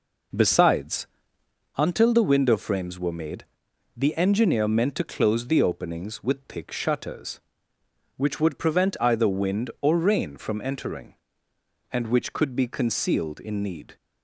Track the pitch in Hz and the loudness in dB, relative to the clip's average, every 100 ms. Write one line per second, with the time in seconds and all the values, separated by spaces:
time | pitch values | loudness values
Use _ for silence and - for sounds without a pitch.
0 | _ _ _ 104 107 - 175 82 71 - | _ _ _ 0 2 6 4 4 -4 -10
1 | - _ _ _ _ _ _ - 160 175 | -12 _ _ _ _ _ _ -2 -2 2
2 | 233 233 180 139 127 110 - 95 90 90 | 4 4 4 4 4 2 0 -2 -2 -4
3 | 90 82 78 87 - _ _ _ _ 117 | -4 -4 -6 -8 -12 _ _ _ _ -2
4 | 143 160 185 202 214 117 107 110 127 - | -2 2 2 4 4 2 2 2 0 -2
5 | - - 110 117 120 156 95 87 87 85 | -8 2 2 2 0 2 2 0 -6 -6
6 | 98 - 113 135 - 85 - - - 147 | -8 -6 -4 -4 -6 -12 -10 -6 -4 -4
7 | - 64 - - _ _ _ _ _ _ | -6 -10 -14 -16 _ _ _ _ _ _
8 | _ - 143 - 156 - 165 160 190 - | _ -4 -4 2 0 2 0 2 0 2
9 | 120 113 110 95 98 101 127 - 143 170 | 0 4 2 2 0 -2 -4 -2 0 2
10 | 170 208 87 71 - 107 131 135 - 76 | 2 0 -2 -6 -6 -4 -4 -6 -6 -8
11 | 58 _ _ _ _ _ _ _ _ 123 | -12 _ _ _ _ _ _ _ _ -6
12 | 113 123 - - 143 127 123 - 120 - | 2 0 0 -4 -2 0 -2 0 -2 -2
13 | - 127 80 76 107 104 101 85 62 - | 0 0 -2 -6 -6 -4 -4 -6 -12 -20
14 | _ _ | _ _